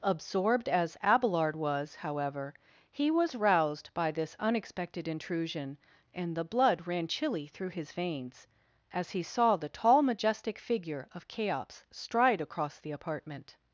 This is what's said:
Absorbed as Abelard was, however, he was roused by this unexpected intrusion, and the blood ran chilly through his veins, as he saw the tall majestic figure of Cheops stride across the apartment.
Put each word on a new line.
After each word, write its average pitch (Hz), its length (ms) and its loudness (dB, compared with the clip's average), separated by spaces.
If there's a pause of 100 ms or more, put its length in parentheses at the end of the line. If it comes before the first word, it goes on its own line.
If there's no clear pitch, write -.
Absorbed 202 640 0
as 170 360 0
Abelard 190 520 2
was, 147 420 -2
however, 143 580 -4 (360)
he 294 200 0
was 330 260 2
roused 170 580 2
by 165 160 0
this 156 300 -4
unexpected 190 680 -4
intrusion, 160 720 -4 (360)
and 170 220 -4
the 165 80 -2
blood 202 440 2
ran 175 180 -2
chilly 170 400 -2
through 185 220 -8
his 170 240 -8
veins, 147 560 -6 (440)
as 180 200 -4
he 185 100 -2
saw 226 340 2
the 151 120 -6
tall 254 340 6
majestic 220 560 0
figure 165 540 -4
of - 160 -14
Cheops 180 600 -4
stride 233 520 2
across 147 380 -4
the 151 120 -8
apartment. 147 640 -8 (180)